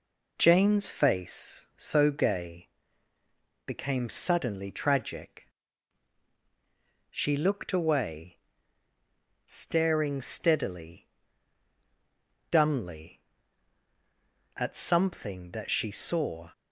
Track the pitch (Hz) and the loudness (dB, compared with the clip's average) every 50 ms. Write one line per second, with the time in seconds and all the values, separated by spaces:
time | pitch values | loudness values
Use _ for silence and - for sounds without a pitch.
0 | _ _ _ _ _ _ _ - - 170 170 185 196 208 208 202 - - - - | _ _ _ _ _ _ _ 4 6 6 6 6 6 4 2 2 0 -4 -2 2
1 | 151 131 101 92 90 - - - - - - - - _ _ - - - - 151 | 2 2 2 0 -4 -10 -12 -12 -12 -12 -14 -16 -18 _ _ -12 -8 0 2 4
2 | 147 151 139 - 139 113 101 90 87 85 85 85 - _ _ _ _ _ _ _ | 4 4 2 2 0 0 0 -2 -4 -8 -12 -16 -20 _ _ _ _ _ _ _
3 | _ _ _ _ _ _ _ _ _ _ _ _ _ - 120 - - 139 135 127 | _ _ _ _ _ _ _ _ _ _ _ _ _ -8 -8 -4 -2 -2 0 0
4 | 123 113 - - - - 175 175 - 120 101 95 98 98 98 - - 147 143 135 | -2 -2 0 0 2 2 2 2 0 -2 -4 -4 -6 -8 -8 -2 2 2 2 2
5 | 110 - - 76 85 _ _ - _ _ _ _ _ _ _ _ _ _ _ _ | 0 -4 -10 -10 -12 _ _ -20 _ _ _ _ _ _ _ _ _ _ _ _
6 | _ _ _ _ _ _ _ _ _ _ _ _ _ _ _ _ _ _ _ _ | _ _ _ _ _ _ _ _ _ _ _ _ _ _ _ _ _ _ _ _
7 | _ _ - - - 147 143 143 151 185 202 - - - - 180 165 160 151 139 | _ _ -8 -4 -2 0 0 2 2 0 0 -2 -6 -2 -2 0 2 4 2 2
8 | 113 85 80 78 82 90 _ _ _ _ _ _ _ _ _ _ _ _ _ _ | 2 -2 -4 -8 -12 -16 _ _ _ _ _ _ _ _ _ _ _ _ _ _
9 | _ _ _ _ _ _ _ _ _ _ - - - _ - 160 160 165 160 156 | _ _ _ _ _ _ _ _ _ _ -12 -12 -8 _ 0 2 2 2 2 2
10 | 151 147 143 139 - - - - - 170 160 147 135 101 90 90 80 82 85 - | 0 0 -2 -2 -2 -2 -4 2 4 4 4 4 2 -4 -4 -8 -10 -12 -14 -18
11 | _ _ _ _ _ _ _ _ _ _ _ _ _ _ _ _ _ _ _ _ | _ _ _ _ _ _ _ _ _ _ _ _ _ _ _ _ _ _ _ _
12 | _ _ _ _ _ _ _ _ _ _ - 160 151 156 147 127 95 87 82 78 | _ _ _ _ _ _ _ _ _ _ 4 4 4 4 2 -2 -2 -6 -8 -10
13 | 78 - - _ _ _ _ _ _ _ _ _ _ _ _ _ _ _ _ _ | -12 -16 -20 _ _ _ _ _ _ _ _ _ _ _ _ _ _ _ _ _
14 | _ _ _ _ _ _ _ _ _ _ _ - 123 - - - - - 175 170 | _ _ _ _ _ _ _ _ _ _ _ -6 -6 -4 -2 -2 2 2 4 4
15 | 190 185 - - - 104 95 92 90 87 98 107 104 - - - - 107 98 - | 2 0 -2 -4 -8 -8 -8 -8 -10 -8 -8 -8 -4 -4 -4 -2 -2 -4 -4 -4
16 | - - 180 170 147 101 82 82 82 80 - _ _ _ | -4 -2 0 0 0 -2 -4 -8 -10 -16 -20 _ _ _